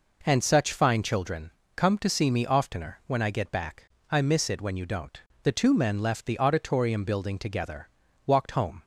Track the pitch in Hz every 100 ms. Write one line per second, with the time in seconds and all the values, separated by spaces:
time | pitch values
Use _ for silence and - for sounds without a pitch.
0 | _ _ - 131 - 151 - - 143 113
1 | 101 104 90 85 82 _ _ - 180 208
2 | 202 - 143 120 120 135 - 92 78 -
3 | - 127 107 104 98 - 80 - _ _
4 | _ 151 139 156 - 101 101 92 87 101
5 | 135 - _ _ - - 247 269 113 104
6 | 113 110 - 113 135 156 - 135 120 107
7 | 98 101 98 98 107 98 82 76 - _
8 | _ _ - 135 - - 98 -